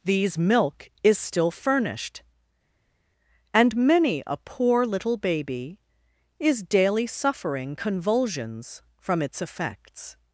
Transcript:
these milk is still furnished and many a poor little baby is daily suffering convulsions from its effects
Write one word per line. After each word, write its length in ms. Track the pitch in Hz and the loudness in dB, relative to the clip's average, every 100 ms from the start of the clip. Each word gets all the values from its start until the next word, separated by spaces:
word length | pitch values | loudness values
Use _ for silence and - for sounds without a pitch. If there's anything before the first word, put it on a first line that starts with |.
these 320 | - 196 196 | 2 2 2
milk 540 | 160 170 240 147 _ - _ | 0 2 4 2 _ -20 _
is 160 | 208 214 | 4 4
still 320 | - 180 165 | -2 0 0
furnished 720 | - 269 269 190 110 - - _ _ _ _ _ _ _ _ _ _ _ _ _ | 0 0 0 0 -6 -12 -14 _ _ _ _ _ _ _ _ _ _ _ _ _
and 220 | 214 240 | 4 4
many 480 | 220 254 339 320 147 | 4 4 4 4 0
a 120 | - 147 | -4 -8
poor 500 | - - 240 240 247 | -8 -2 2 2 0
little 300 | 190 226 233 | -2 -2 -2
baby 640 | 196 160 143 127 127 190 _ _ _ _ _ _ | 0 -2 -4 -8 -8 -14 _ _ _ _ _ _
is 240 | 311 247 | 0 0
daily 460 | 185 202 190 214 233 | 2 2 4 2 -4
suffering 680 | - 277 277 165 139 131 | -2 -2 -2 -6 -4 -6
convulsions 1040 | 143 214 190 175 233 247 151 113 113 120 - _ _ | -6 -4 -2 0 0 0 -4 -8 -10 -14 -20 _ _
from 240 | - 170 | -2 -2
its 220 | 139 - | -2 -6
effects 760 | 170 - 165 - - - - - _ | -10 -6 -8 -8 -20 -20 -20 -20 _